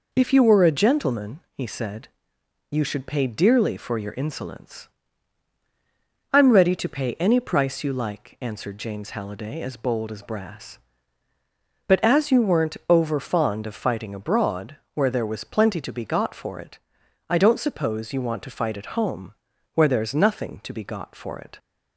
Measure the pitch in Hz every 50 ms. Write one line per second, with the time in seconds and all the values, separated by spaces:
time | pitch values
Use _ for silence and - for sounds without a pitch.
0 | _ _ _ 247 254 - - 269 254 226 214 202 180 165 147 - 190 226 294 294
1 | - 143 120 113 104 104 135 160 _ _ _ - 127 113 - - 120 101 101 113
2 | - _ _ _ _ _ _ _ _ _ _ _ _ _ 147 151 147 - - 139
3 | 131 - 147 147 135 123 110 117 170 220 262 254 202 139 95 101 - - 120 113
4 | 101 104 - - 143 156 143 - 104 85 76 - - _ - - - _ _ _
5 | _ _ _ _ _ _ _ _ _ _ _ _ _ _ _ _ _ _ _ _
6 | _ _ _ _ _ _ - 285 277 262 233 202 175 175 185 - - 160 - 135
7 | 135 123 - - 170 196 240 247 247 - - 147 135 135 - - - 139 131 127
8 | 117 107 101 - _ - - _ 127 117 107 - - 107 98 107 - 113 107 104
9 | 104 - - 110 98 101 104 101 107 104 123 165 - 131 123 - - 127 117 110
10 | 110 101 110 107 - - 113 101 95 82 - - - - - _ _ _ _ _
11 | _ _ _ _ _ _ _ _ _ _ _ _ _ _ _ _ _ - 190 -
12 | - 220 254 302 294 - 262 247 226 196 180 160 160 156 - - _ - 175 170
13 | 160 147 151 139 - - - 170 151 113 104 110 107 110 104 - - 127 120 113
14 | 110 98 101 98 104 151 190 233 208 120 92 90 98 123 143 _ _ _ _ 156
15 | 139 131 117 123 113 107 110 - - _ - - 220 220 - 165 - - 117 120
16 | 113 - 156 180 220 - - - - 98 95 92 85 - - _ _ _ _ _
17 | _ _ _ _ _ _ 175 165 185 214 240 254 - 285 - - 151 117 110 110
18 | 113 - - 131 123 120 113 107 - 131 - - 123 113 107 101 - - - 233
19 | 226 170 107 87 95 101 - _ _ _ _ _ _ _ _ - 156 143 131 110
20 | 110 104 - 147 185 220 - - 117 - 76 - - - 107 110 101 - 110 101
21 | - _ - - - 92 - - - - - - _ _ _ _ _ _ _